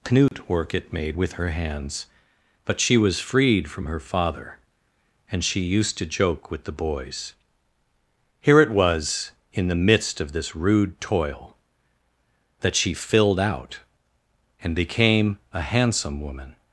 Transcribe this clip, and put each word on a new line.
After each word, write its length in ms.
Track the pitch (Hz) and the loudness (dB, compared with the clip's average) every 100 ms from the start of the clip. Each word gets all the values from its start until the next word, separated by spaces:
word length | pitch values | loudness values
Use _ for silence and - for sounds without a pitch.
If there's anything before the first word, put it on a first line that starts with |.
Knut 460 | - 127 139 - - | 2 4 4 0 -4
work 240 | 87 78 | -2 -2
it 180 | 92 - | -6 -4
made 260 | 87 78 | -6 -4
with 180 | 78 92 | -2 -4
her 180 | - 87 | -2 -4
hands, 560 | 80 80 73 71 - - _ _ _ _ _ | -4 -4 -6 -8 -12 -14 _ _ _ _ _
but 140 | - - | -6 -4
she 180 | - 120 | 4 4
was 220 | 104 85 | 4 0
freed 500 | - 131 135 101 73 | 0 2 4 2 -2
from 180 | - 76 | -10 -8
her 120 | 80 | -8
father, 600 | - 92 87 78 - - _ _ _ _ _ _ _ | -4 -2 -2 -4 -14 -20 _ _ _ _ _ _ _
and 120 | 92 | -4
she 180 | - 101 | -4 -4
used 380 | 90 101 104 - | -2 0 -2 -4
to 80 | 82 | -8
joke 440 | - 95 78 - | 0 0 -2 -8
with 140 | 78 | -10
the 80 | - | -10
boys. 600 | 76 80 69 65 - - _ _ _ _ _ _ _ _ _ _ _ | -6 -6 -6 -8 -12 -14 _ _ _ _ _ _ _ _ _ _ _
Here 200 | - 147 | 6 6
it 100 | 143 | 6
was, 600 | 101 90 82 78 - - _ _ | 4 4 2 -4 -8 -10 _ _
in 140 | - 90 | -4 0
the 80 | |
midst 460 | 87 92 110 - - | 2 4 4 2 -8
of 120 | 76 | -6
this 220 | 80 76 | -6 -8
rude 460 | 80 90 107 98 92 | -2 2 2 2 -4
toil, 560 | - 98 73 71 - _ _ _ _ _ _ _ _ _ _ _ | -4 -2 -2 -8 -18 _ _ _ _ _ _ _ _ _ _ _
that 160 | 92 - | -2 0
she 180 | 98 | -2
filled 440 | - - 113 104 92 | -4 2 4 4 2
out 420 | 101 67 - - _ _ _ _ _ _ _ _ | 0 -2 -10 -18 _ _ _ _ _ _ _ _
and 120 | 85 | -4
became 640 | 82 85 - 113 110 107 101 _ | -2 -2 2 4 4 2 -2 _
a 100 | 90 | -8
handsome 580 | 76 110 123 107 76 73 | -2 0 2 0 -4 -6
woman. 340 | 73 65 65 62 _ | -8 -10 -14 -20 _